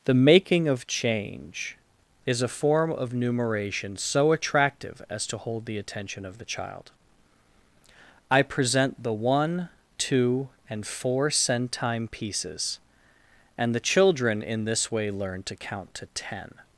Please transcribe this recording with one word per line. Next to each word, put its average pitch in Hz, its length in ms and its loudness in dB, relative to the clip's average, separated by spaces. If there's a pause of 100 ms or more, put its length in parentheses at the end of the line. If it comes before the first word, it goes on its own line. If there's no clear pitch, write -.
The 135 80 4
making 160 540 6
of 131 200 0
change 101 880 -4 (480)
is 123 160 0
a 127 60 0
form 156 440 2
of 131 220 -4
numeration 113 840 -2
so 143 340 2
attractive - 800 0
as - 180 -6
to 113 100 -8
hold 113 280 -8
the 110 120 -6
attention 101 480 -10
of 92 120 -12
the - 80 -16
child. 92 460 -10 (1400)
I 131 120 6
present 131 600 0
the 117 100 -2
one, 147 560 0 (280)
two, 127 520 2 (200)
and 107 160 -6
four 131 440 -2
centime 120 800 0
pieces - 680 -6 (840)
and 117 140 0
the 120 40 -2
children, 127 640 4
in 110 240 -4
this 110 260 -2
way 107 200 -2
learn 95 320 -6
to 101 120 -10
count 95 420 -10
to 101 200 -12
ten. - 360 -10 (260)